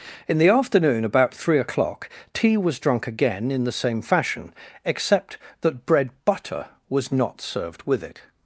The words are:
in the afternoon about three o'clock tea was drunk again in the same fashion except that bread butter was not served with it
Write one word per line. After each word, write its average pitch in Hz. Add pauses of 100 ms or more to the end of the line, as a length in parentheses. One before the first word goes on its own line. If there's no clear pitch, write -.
(260)
in 165
the 160
afternoon 165
about 127
three 156
o'clock - (240)
tea 220
was 175
drunk 127
again 117
in 131
the 123
same 117
fashion - (320)
except - (240)
that 143
bread 143 (160)
butter 80 (220)
was 131
not 131
served 85
with 123
it - (240)